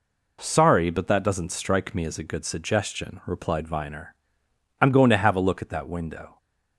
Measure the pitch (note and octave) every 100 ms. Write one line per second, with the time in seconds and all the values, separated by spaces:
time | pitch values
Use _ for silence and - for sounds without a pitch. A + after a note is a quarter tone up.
0 | _ _ _ _ - - E3 G#2+ E2+ E2+
1 | F2+ G2+ G2+ F#2 D#2+ - - F#2+ - G2
2 | D#2+ - D#2 E2 - - - G#2+ - -
3 | - - - F2 - D#2+ D#2 D#2 D2 D2+
4 | D#2 _ _ _ _ _ _ _ C#3 C3+
5 | B2+ G#2 G#2 F#2+ F#2 F2 - E2 D2+ F2
6 | E2 D#2 - _ _ _ _